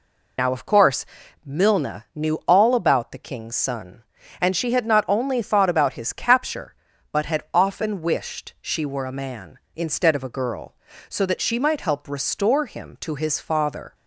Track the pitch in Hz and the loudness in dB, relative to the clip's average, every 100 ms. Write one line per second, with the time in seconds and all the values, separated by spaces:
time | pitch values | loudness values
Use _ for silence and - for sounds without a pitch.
0 | _ _ _ - 127 127 - 208 160 - | _ _ _ -2 -2 -2 2 6 6 4
1 | - - - _ 143 143 202 202 127 92 | -10 -18 -20 _ -8 2 4 4 0 -6
2 | - 151 156 156 - 185 226 247 165 135 | -12 -4 -2 0 4 6 6 4 4 2
3 | - - - 123 113 - - 117 90 92 | 0 -14 -10 -10 -6 -6 -4 -6 -8 -18
4 | _ _ - - 180 190 247 247 226 214 | _ _ -20 -2 -2 0 0 0 2 2
5 | - 202 277 254 - 208 190 156 143 - | 2 0 0 -2 0 2 4 2 0 -2
6 | 113 - - 254 - 107 69 _ _ _ | -10 -6 2 2 2 -10 -12 _ _ _
7 | _ 151 147 156 - 175 196 - 214 196 | _ -2 0 -4 0 2 2 0 -4 -2
8 | 160 131 - - - _ - - 147 135 | -2 -2 -4 -14 -16 _ -8 -4 -4 -4
9 | 131 135 135 120 92 - _ - 165 - | -6 -6 -8 -8 -12 -18 _ -6 -6 2
10 | 170 143 127 131 127 92 67 _ _ - | 2 2 -4 -4 -4 -4 -10 _ _ -20
11 | - - 190 185 - 233 294 311 - 147 | -14 -4 -2 0 -2 0 0 0 -2 -2
12 | - 139 - - 202 285 269 120 78 - | -4 -6 -6 0 2 2 -2 -8 -12 -10
13 | - 139 156 - - 156 151 95 60 _ | -8 -4 -4 -4 -2 0 0 -4 -14 _